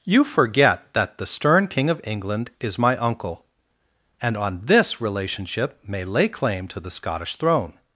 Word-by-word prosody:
You 235 Hz, +8 st, +5 dB
forget 140 Hz, -, +3 dB
that -, -, -1 dB
the -, -, -6 dB
stern 175 Hz, +7 st, +4 dB
King 135 Hz, -5 st, -1 dB
of 165 Hz, -1 st, 0 dB
England 105 Hz, +2 st, -5 dB
is 115 Hz, -2 st, -5 dB
my 125 Hz, +1 st, +4 dB
uncle, 115 Hz, -8 st, -4 dB, 0.7 s
and 120 Hz, -2 st, -1 dB
on 100 Hz, -4 st, -4 dB
this 220 Hz, -, +5 dB
relationship 100 Hz, -4 st, -4 dB
may 100 Hz, -2 st, -6 dB
lay 135 Hz, -, +2 dB
claim 105 Hz, -, -4 dB
to -, -, -10 dB
the -, -, -12 dB
Scottish -, -, -4 dB
throne. 155 Hz, -, 0 dB
115 Hz, 165 wpm, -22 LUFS, 100-155 Hz, 0.7 s, You